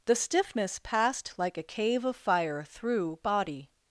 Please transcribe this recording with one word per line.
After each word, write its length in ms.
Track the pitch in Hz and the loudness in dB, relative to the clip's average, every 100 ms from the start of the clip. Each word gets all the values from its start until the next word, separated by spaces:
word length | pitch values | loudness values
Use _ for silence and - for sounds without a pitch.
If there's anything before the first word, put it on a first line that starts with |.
The 100 | - | 2
stiffness 640 | 240 - 349 392 233 190 - | 0 2 0 0 -2 -4 -6
passed 500 | - 220 233 269 - - | -2 2 2 0 -10 -2
like 200 | 180 165 | -2 -2
a 60 | |
cave 420 | 160 - 220 247 | -8 -2 0 2
of 100 | 254 | 0
fire 480 | 247 - 180 165 147 | -2 2 2 2 -4
through 560 | 147 - 233 233 170 160 | -8 -6 0 0 0 -2
body. 480 | 202 202 185 139 143 _ _ | 0 0 0 -6 -14 _ _